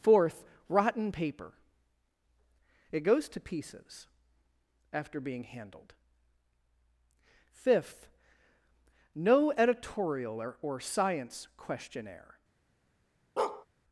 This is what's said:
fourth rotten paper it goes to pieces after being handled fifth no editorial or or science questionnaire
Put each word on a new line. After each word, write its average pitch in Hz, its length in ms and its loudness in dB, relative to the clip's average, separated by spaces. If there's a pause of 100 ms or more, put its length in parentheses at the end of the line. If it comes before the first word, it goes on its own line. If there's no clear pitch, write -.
fourth 196 440 6 (220)
rotten 202 460 2
paper 143 440 -8 (1400)
it 156 100 -2
goes 233 280 4
to - 120 -10
pieces - 680 -12 (840)
after 151 300 -6
being 127 220 -6
handled 110 500 -16 (1600)
fifth - 580 0 (1040)
no 262 400 4
editorial 165 880 0
or 120 220 -8
or 135 180 -6
science 180 680 -2 (100)
questionnaire - 840 -10 (1500)